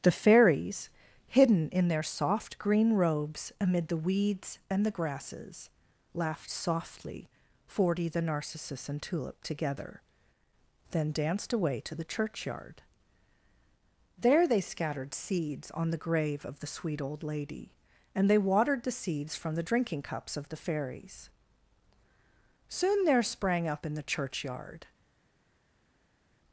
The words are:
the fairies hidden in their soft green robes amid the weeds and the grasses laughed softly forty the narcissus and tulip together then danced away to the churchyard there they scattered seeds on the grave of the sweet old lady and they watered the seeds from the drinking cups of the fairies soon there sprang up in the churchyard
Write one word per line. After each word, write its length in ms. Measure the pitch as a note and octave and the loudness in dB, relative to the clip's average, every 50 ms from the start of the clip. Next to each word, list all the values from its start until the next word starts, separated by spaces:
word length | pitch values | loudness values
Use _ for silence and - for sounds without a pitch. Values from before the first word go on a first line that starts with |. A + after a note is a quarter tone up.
| - | 6
the 80 | F#3 | 4
fairies 760 | - - - G#3+ G#3+ A#3+ A#3+ F#3 C#3+ D#3 E3+ F3+ G3+ - - - - - - - - - _ | 4 6 6 8 10 10 10 8 6 4 -2 -6 -8 -10 -12 -14 -18 -20 -20 -20 -20 -20 _
hidden 420 | - - B3 C#4 C4 G#3+ E3+ D#3+ - | 2 6 6 8 8 8 4 4 2
in 160 | - F3+ F3+ | 2 2 2
their 160 | F3 E3 D#3 D#3 | 4 2 0 -2
soft 540 | - - - D3+ D3 G3 - - - - | -4 -4 -2 0 2 2 0 -2 -10 -16
green 360 | _ - G3+ G#3 G#3+ A3 A3+ A3 | _ 0 2 4 4 4 4 4
robes 580 | G3 F3+ E3 D#3 D3+ D3 D3+ D3+ - - - - _ | 4 4 4 2 0 -2 -4 -6 -10 -12 -14 -6 _
amid 260 | G3+ F3+ F3+ F3 E3 | 0 0 2 0 0
the 100 | - F3 | -2 -4
weeds 600 | D#3+ D#3 F3+ F#3+ G3+ G3+ G#3 G3+ F#3+ - - - - _ _ | -2 -2 -2 0 0 0 0 -2 -4 -8 -16 -16 -18 _ _
and 140 | F#3+ G3 G#3 | -2 0 0
the 80 | G#3+ | 0
grasses 800 | G#3 - E3 D3 C#3 C#3 - - C#3 C#3 - - E3 - - - _ _ _ _ _ _ _ _ _ | -2 -2 -4 -4 -4 -8 -10 -12 -12 -12 -14 -14 -16 -18 -20 -20 _ _ _ _ _ _ _ _ _
laughed 340 | E3+ E3+ D#3+ D#3 - - - | -4 -2 -2 -4 -6 -10 -12
softly 800 | - - - E3+ E3 E3 - - - - - - - - - - _ _ _ _ _ _ _ | -10 -6 -2 -2 -2 -2 -4 -8 -16 -14 -12 -12 -12 -12 -14 -18 _ _ _ _ _ _ _
forty 420 | _ - - F#3+ F3 E3+ E3+ E3+ E3 | _ 0 2 2 2 2 0 -2 -2
the 120 | - E3+ | -2 -2
narcissus 680 | E3+ E3 D#3 D3 C#3+ - - D3+ - - C#3 - - - | -2 0 -2 -4 -6 -8 -12 -12 -10 -10 -10 -8 -6 -8
and 120 | C#3+ C#3+ | -8 -8
tulip 440 | - - F#3 D#3 C3 C#3 - _ - | -6 -4 -4 -4 -4 -6 -10 _ -8
together 580 | - D3+ C#3+ E3 C#3 C#3+ - - - - - _ _ _ _ _ _ _ _ _ _ _ _ _ _ _ _ _ - | -8 -4 -2 -2 -2 -2 -4 -8 -12 -14 -18 _ _ _ _ _ _ _ _ _ _ _ _ _ _ _ _ _ -2
then 220 | - E3 D#3 D3+ | -2 0 0 0
danced 420 | D3 D#3 D3 D#3 F3+ G3+ - - B3 | 0 0 0 0 -2 -4 -2 -2 0
away 280 | A3 F#3 C#3+ C3+ A2+ | 0 2 0 0 -2
to 120 | - - - | -6 -8 -8
the 120 | D3+ D#3+ | -8 -8
churchyard 760 | - - - A3 G#3+ - - - C3+ - - - - - - - _ _ _ _ _ _ _ _ _ _ _ _ _ _ _ _ _ _ _ _ _ _ _ _ _ _ | -6 -2 -2 -2 -2 -2 -8 -8 -6 -8 -8 -10 -16 -18 -20 -20 _ _ _ _ _ _ _ _ _ _ _ _ _ _ _ _ _ _ _ _ _ _ _ _ _ _
there 300 | - F3 A#3+ C#4 D#4+ F4 | 2 4 6 6 6 6
they 140 | D4 A#3+ G3 | 4 4 2
scattered 520 | F3+ - - - E3+ D#3 C#3+ C#3+ E3+ C#3+ - | 0 -2 -6 -4 -4 -4 -2 -6 -8 -8 -10
seeds 560 | - - - G3+ F3 E3 D3 C#3+ C#3+ - - | -12 -4 -2 -2 -2 0 -2 -6 -8 -10 -10
on 200 | - - E3 E3 | -6 -2 -2 -2
the 60 | E3 | -2
grave 480 | D#3+ - E3 E3 D#3+ D#3 D3+ D3 C#3+ - | -2 -2 0 2 2 2 0 -4 -4 -8
of 160 | - C#3 - | -10 -10 -10
the 60 | - | -10
sweet 340 | - - - - D#3+ D3+ C#3+ | -10 -10 -6 -4 -4 -4 -2
old 200 | C#3+ C3+ D3+ D3 | -4 -6 -6 -6
lady 520 | D#3+ D3+ D3+ D3+ D3 C#3+ - - - - _ _ _ _ _ _ _ _ _ | -6 -4 -4 -4 -4 -6 -10 -12 -12 -16 _ _ _ _ _ _ _ _ _
and 140 | G3 G3 G3 | 2 4 6
they 100 | G#3 G#3+ | 6 6
watered 440 | G3 G3 F#3+ G3+ A#3+ C#4+ C#4+ B3 - | 6 4 4 4 4 4 2 0 -2
the 80 | B3+ | -4
seeds 440 | B3 - - F#3 D#3 C#3+ D3 D#3 - | -4 -4 -4 -4 -4 -4 -4 -6 -8
from 200 | - - D#3+ D#3 | -8 -6 -4 -4
the 80 | E3 E3 | -4 0
drinking 380 | - A3+ B3 B3 - E3+ C#3+ | 0 0 0 0 0 -4 -6
cups 340 | - - - A2+ - - - | -6 -6 -8 -8 -8 -8 -8
of 140 | G3 E3 - | -8 -8 -8
the 80 | D#3+ | -12
fairies 720 | - - - D#3 D3+ C#3+ B2+ C3 - - F#3 - - - - _ _ _ _ _ _ _ _ _ _ _ _ _ _ _ _ _ _ _ _ _ _ _ _ _ _ _ _ | -8 -4 -2 -2 -2 -2 -4 -8 -12 -14 -18 -18 -20 -20 -20 _ _ _ _ _ _ _ _ _ _ _ _ _ _ _ _ _ _ _ _ _ _ _ _ _ _ _ _
soon 360 | - - - F#4+ G#4 G#4 F#4+ | -4 0 2 2 4 4 4
there 180 | E4 C4+ A#3+ A3 | 4 4 4 2
sprang 440 | - - - - F#3+ F3 F3 E3+ | 0 -4 -2 0 0 2 2 0
up 180 | D#3+ D3 - - | -2 -2 -4 -4
in 100 | D#3 D3+ | -6 -6
the 80 | D3+ C#3 | -6 -6
churchyard 840 | - - - C#3 C3+ - - - C3+ B2+ C3 - F#2+ - E3 - - _ _ _ _ _ _ _ _ _ _ _ _ _ _ _ _ _ _ _ _ _ _ _ _ _ _ _ _ _ _ _ _ | -6 -4 -4 -4 -4 -6 -8 -8 -8 -8 -8 -10 -14 -16 -18 -20 -20 _ _ _ _ _ _ _ _ _ _ _ _ _ _ _ _ _ _ _ _ _ _ _ _ _ _ _ _ _ _ _ _